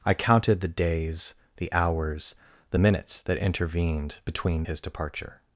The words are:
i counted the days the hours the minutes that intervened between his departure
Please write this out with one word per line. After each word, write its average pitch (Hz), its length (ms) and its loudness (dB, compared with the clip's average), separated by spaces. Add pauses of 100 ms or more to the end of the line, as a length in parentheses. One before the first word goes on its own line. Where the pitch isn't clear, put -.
i 95 80 4
counted 113 480 4
the 92 60 -2
days 82 680 -2 (220)
the 85 140 -6
hours 80 640 0 (360)
the 80 80 2
minutes 95 420 2
that - 180 -2
intervened 82 880 -2
between 80 400 -2
his 82 160 -6
departure - 600 -10 (140)